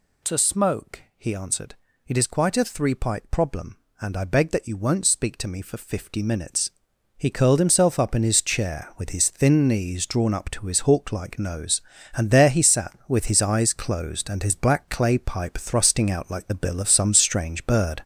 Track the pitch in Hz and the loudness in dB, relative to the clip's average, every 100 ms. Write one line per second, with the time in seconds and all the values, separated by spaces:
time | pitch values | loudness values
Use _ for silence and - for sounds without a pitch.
0 | _ _ - 156 - 202 196 120 - - | _ _ -6 -2 -2 2 0 0 -8 -20
1 | _ _ 120 98 92 - 104 - _ _ | _ _ -6 -6 -6 -8 -8 -18 _ _
2 | - 127 - - 170 240 233 - 147 131 | -4 -2 -2 0 0 0 -2 -2 -2 0
3 | 123 107 _ - 156 92 82 - _ _ | -2 -4 _ -2 -2 -4 -12 -18 _ _
4 | 104 92 92 135 160 - - 101 110 175 | -6 -4 0 0 2 -2 -4 -4 -2 0
5 | - - 117 - 104 92 - 113 - 104 | 0 -2 -4 -6 -10 -10 -10 -14 -8 -8
6 | - 104 107 110 80 - - _ _ _ | -6 -4 -2 -2 -4 -6 -6 _ _ _
7 | _ - 143 - 127 143 180 - 180 - | _ -4 -4 2 4 6 4 4 4 2
8 | 117 117 113 107 - - 92 76 - - | 0 2 2 2 0 -2 -2 -6 -12 -12
9 | 90 90 - - 139 151 139 110 90 90 | -10 -2 -2 2 4 6 4 2 -2 -6
10 | - 123 113 98 - - 95 90 - 143 | -2 0 0 -2 -6 -10 -4 -2 2 2
11 | - 101 90 - 98 82 80 - - - | 2 -8 -8 -8 -6 -6 -4 -6 -6 -20
12 | - - 110 131 143 147 156 123 - - | -8 -4 4 6 6 6 2 2 -2 -16
13 | - 123 - 104 101 110 113 - - 90 | -2 -2 2 0 2 0 0 -2 -4 -4
14 | 80 - - 101 104 - 120 147 _ - | -6 -8 -6 -4 -2 0 2 0 _ -2
15 | 120 123 - 95 85 - - 120 - - | 2 2 -2 -6 -6 -8 -2 2 2 2
16 | 104 90 - 92 - 98 90 92 98 - | 0 -2 -6 -8 -6 -4 -4 -4 0 2
17 | 104 104 - 101 80 82 - 120 87 78 | 4 2 2 -2 -4 -6 0 0 0 -4